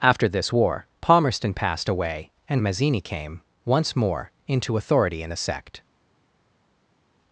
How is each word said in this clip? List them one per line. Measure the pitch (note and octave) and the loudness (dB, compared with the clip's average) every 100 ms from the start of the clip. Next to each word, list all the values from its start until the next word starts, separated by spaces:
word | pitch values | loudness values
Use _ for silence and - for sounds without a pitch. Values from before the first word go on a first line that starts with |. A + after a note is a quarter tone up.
After | C3 B2 G#2+ | 4 4 2
this | F#2+ - | 0 0
war, | A#2 G2+ C#2 - _ | 2 2 0 -10 _
Palmerston | - E3+ C#3+ - G#2+ | 4 6 4 0 -4
passed | G2 G2 E2 - | -2 -4 -2 -2
away, | F2+ E2 D#2 D#2 _ - | -2 -2 -6 -12 _ -4
and | C#3 | -2
Mazzini | G#2 F#2 D3 A2+ | 0 0 0 -2
came, | - E2 D2+ E2 _ _ - | -4 -8 -8 -12 _ _ -2
once | C3+ D#3+ C#3 | 0 0 0
more, | G#2 E2 - _ - | 0 -2 -8 _ -4
into | C3+ - A2 | -4 -2 -4
authority | - C#3+ F#2+ E2 | 2 2 2 -2
in | D#2+ | -8
the | |
sect. | E2+ - C#2+ - - _ _ _ _ _ _ _ _ _ _ _ _ _ _ _ | -6 -6 -6 -10 -20 _ _ _ _ _ _ _ _ _ _ _ _ _ _ _